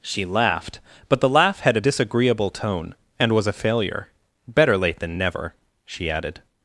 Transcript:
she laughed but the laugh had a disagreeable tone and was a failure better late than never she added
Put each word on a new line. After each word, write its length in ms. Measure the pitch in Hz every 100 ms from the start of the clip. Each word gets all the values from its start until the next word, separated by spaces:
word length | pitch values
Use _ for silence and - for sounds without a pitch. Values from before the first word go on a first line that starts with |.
she 220 | - -
laughed 540 | 90 101 113 82 - - _ - _
but 120 | 131
the 80 | 135
laugh 300 | 143 185 190
had 180 | 135 113
a 40 |
disagreeable 720 | 117 - 113 120 127 113 98
tone 440 | - 107 92 82 - _ _
and 160 | 117
was 140 | 110 104
a 40 |
failure 600 | - 110 117 95 98 - _ _ _ -
better 300 | 131 156 98
late 240 | 90 85
than 180 | 85 85
never 380 | 92 - 85 _ _ _ -
she 240 | - 82
added 320 | 78 76 - _ _